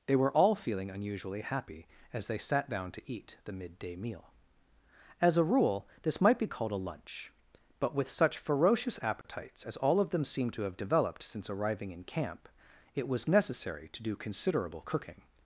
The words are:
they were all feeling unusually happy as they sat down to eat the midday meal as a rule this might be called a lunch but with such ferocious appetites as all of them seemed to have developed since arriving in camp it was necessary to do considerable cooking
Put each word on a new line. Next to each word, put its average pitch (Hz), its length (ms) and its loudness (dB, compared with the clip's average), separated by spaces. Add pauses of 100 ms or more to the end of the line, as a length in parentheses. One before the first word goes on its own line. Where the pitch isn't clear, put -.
they 139 80 4
were 135 160 4
all 190 240 6
feeling 98 340 -4
unusually 101 520 -4
happy 82 460 -6 (260)
as 113 140 -4
they 110 100 -2
sat 139 320 0
down 92 240 -4
to - 200 -10
eat - 320 -12
the 104 60 -8
midday 90 440 -8
meal 95 360 -8 (880)
as 170 180 6
a 170 60 6
rule 156 440 4 (140)
this - 200 0
might 226 180 6
be - 80 0
called 110 240 -4
a 95 140 -2
lunch - 460 -12 (480)
but 131 140 0
with 139 160 0
such - 300 2
ferocious 180 640 2
appetites - 640 -6
as - 140 -6
all 151 220 4
of 185 120 0
them 156 140 2
seemed 123 280 0
to 110 100 -4
have 95 140 -4
developed 104 460 0
since - 260 -8
arriving 104 440 -2
in 87 100 -12
camp - 440 -6 (480)
it 135 140 -2
was 123 180 0
necessary 98 600 2
to - 140 -12
do 110 120 -2
considerable 101 680 -2
cooking - 400 -6 (220)